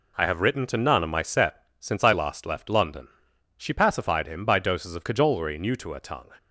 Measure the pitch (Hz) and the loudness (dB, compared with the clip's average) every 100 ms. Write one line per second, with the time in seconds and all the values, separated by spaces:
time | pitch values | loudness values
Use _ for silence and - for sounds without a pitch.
0 | _ - 87 85 104 139 127 113 131 123 | _ -2 0 4 2 2 -2 0 2 2
1 | 80 80 78 - 90 - _ _ - 107 | 2 -2 -2 0 0 -2 _ _ -8 2
2 | 117 92 76 - 85 76 - 107 82 69 | 4 4 -2 -6 -8 -8 0 0 0 -4
3 | 60 _ _ _ _ _ - 147 208 - | -16 _ _ _ _ _ -8 2 2 2
4 | - 80 78 80 110 98 95 90 95 85 | 0 0 -2 -4 2 2 2 -2 -4 -8
5 | - 113 151 104 78 76 101 127 85 69 | -4 2 2 2 -4 -4 -4 -4 -6 -10
6 | - 69 62 - _ | -10 -14 -14 -20 _